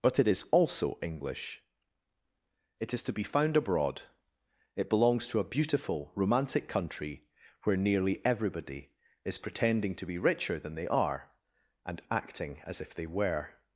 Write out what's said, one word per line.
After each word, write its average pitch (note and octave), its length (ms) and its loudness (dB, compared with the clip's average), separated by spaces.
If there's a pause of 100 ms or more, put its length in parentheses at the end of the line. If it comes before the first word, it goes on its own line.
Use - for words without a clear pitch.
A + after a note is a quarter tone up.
But B2+ 180 4
it A#2+ 80 6
is A2+ 240 4
also - 500 2
English; C#2+ 600 -6 (1160)
it - 140 -2
is A#2+ 100 2
to A#2 100 -2
be G#2+ 100 -4
found D3+ 320 0
abroad; E2 480 2 (720)
it F#2+ 140 -2
belongs A#2 380 4
to A2+ 120 0
a G2 40 2
beautiful, F#2 720 -2
romantic A#2 520 2
country D2+ 560 -6 (400)
where G2 140 2
nearly G2 480 2
everybody F2+ 680 -2 (320)
is F#2+ 140 -2
pretending G#2+ 580 0
to - 100 -8
be F2 120 -4
richer G2+ 400 0
than D#2+ 180 -8
they E2 120 -4
are, D#2+ 420 0 (560)
and F2 240 -6
acting D#2 560 -4
as - 160 -4
if - 140 -12
they E2 100 -6
were. E2+ 440 -2 (260)